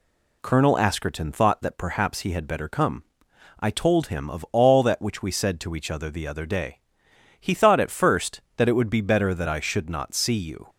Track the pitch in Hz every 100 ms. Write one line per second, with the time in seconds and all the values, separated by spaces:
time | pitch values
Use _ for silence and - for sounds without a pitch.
0 | _ _ _ _ - 127 143 - 101 -
1 | 92 - 78 - 110 - - - 90 -
2 | 98 - 101 87 76 78 78 - 147 62
3 | _ _ _ _ - _ 110 - 165 175
4 | - 76 - 87 - 113 127 135 120 -
5 | 104 - 98 - 101 82 - 82 - 78
6 | 78 80 76 73 80 95 69 - _ _
7 | _ _ _ _ - 175 214 175 98 -
8 | 180 90 - - _ - 120 120 113 113
9 | 98 107 98 87 85 76 - 104 80 80
10 | 65 - - 113 82 50 -